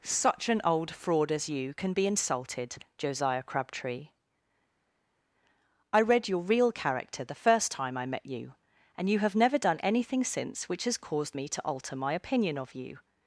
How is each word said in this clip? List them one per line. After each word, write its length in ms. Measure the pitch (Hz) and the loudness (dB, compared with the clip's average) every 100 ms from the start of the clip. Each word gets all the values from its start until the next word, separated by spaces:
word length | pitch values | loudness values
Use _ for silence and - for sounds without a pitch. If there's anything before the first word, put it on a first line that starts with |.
"Such 460 | - - 254 - - | -2 2 2 0 0
an 120 | 220 | 2
old 280 | 170 160 160 | 2 0 -2
fraud 400 | - - 160 151 | -6 0 2 2
as 160 | 151 - | 0 -2
you 260 | 143 131 | -4 -4
can 200 | 147 190 | -4 -2
be 140 | 185 196 | 0 0
insulted, 760 | 208 - 127 127 - 123 - - - | 0 0 -2 -4 -8 -8 -10 -18 -6
Josiah 460 | 143 135 139 127 | -4 0 0 0
Crabtree. 640 | - 139 127 - 131 123 151 _ _ _ _ _ _ _ _ _ _ _ _ _ _ _ _ _ _ | -2 -4 -4 -6 -6 -8 -10 _ _ _ _ _ _ _ _ _ _ _ _ _ _ _ _ _ _
I 80 | 214 | 4
read 280 | 226 240 - | 6 4 4
your 120 | 180 | -2
real 300 | 175 240 240 | 2 4 4
character 540 | - 147 131 - - | 2 0 0 -4 -10
the 100 | 127 | -8
first 380 | 143 233 226 - | 2 4 4 2
time 260 | - 131 127 | -4 -4 -4
I 80 | 127 | -4
met 180 | 131 | -6
you, 300 | - 123 127 - _ _ _ - | -6 -8 -10 -16 _ _ _ -4
and 140 | 190 | 0
you 80 | 208 | 2
have 160 | 208 | 2
never 240 | 202 240 285 | 4 4 4
done 220 | 190 160 | 2 2
anything 420 | 190 233 240 262 | 2 2 0 -2
since 460 | 247 - 131 - - | 0 -2 -6 -8 -6
which 160 | 180 | -4
has 120 | 240 - | -2 -4
caused 400 | - 151 147 | -4 -4 -4
me 140 | 139 143 | -6 -6
to 140 | - | -6
alter 320 | - 135 - 135 | -4 -6 -6 -4
my 180 | 139 | -2
opinion 440 | 170 - 254 196 139 | -4 0 0 2 -2
of 180 | 135 131 | -8 -10
you. 240 | 127 - _ _ | -12 -14 _ _